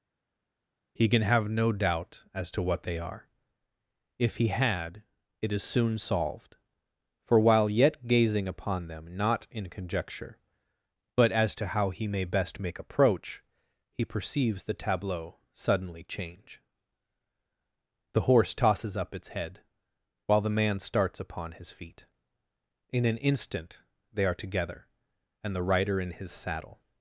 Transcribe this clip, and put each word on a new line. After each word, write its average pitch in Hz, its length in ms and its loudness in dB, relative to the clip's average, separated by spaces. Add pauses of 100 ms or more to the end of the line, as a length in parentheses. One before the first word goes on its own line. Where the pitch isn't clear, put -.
(960)
He 113 120 4
can 113 120 4
have 107 300 2
no 113 220 2
doubt 90 500 -2 (100)
as 92 200 -6
to 95 100 -2
what 87 220 -2
they 85 140 -4
are. - 300 -10 (920)
If 120 200 0
he 117 80 2
had, 98 560 -2 (400)
it 104 100 -2
is 101 100 -2
soon 113 360 0
solved. - 580 -4 (680)
For 117 160 4
while 110 300 6
yet 120 380 2
gazing 110 420 4
upon 90 380 -4
them 80 280 -12
not 107 360 0
in 101 180 -8
conjecture, - 680 -6 (760)
but 117 160 6
as 110 260 2
to 104 100 -4
how 98 240 0
he 107 160 -6
may 98 180 -2
best 92 340 -2
make 95 200 -6
approach - 640 0 (480)
he - 160 -4
perceives 110 560 -2
the 107 100 -6
tableau 95 640 -4 (180)
suddenly 90 500 -2
change. - 600 -12 (1500)
The - 160 2
horse 123 260 6
tosses 104 420 0
up 92 180 -6
its - 140 -12
head, 90 320 -8 (640)
while 104 160 4
the 107 80 -2
man 107 300 2
starts - 420 0
upon 85 320 -8
his - 180 -16
feet. - 360 -18 (840)
In 120 160 0
an 113 140 2
instant 135 640 -2 (340)
they 101 100 2
are 90 100 2
together, 92 520 -4 (560)
and 101 120 -4
the 90 140 0
rider 95 320 2
in 90 120 -4
his 92 200 -10
saddle. - 480 -8 (200)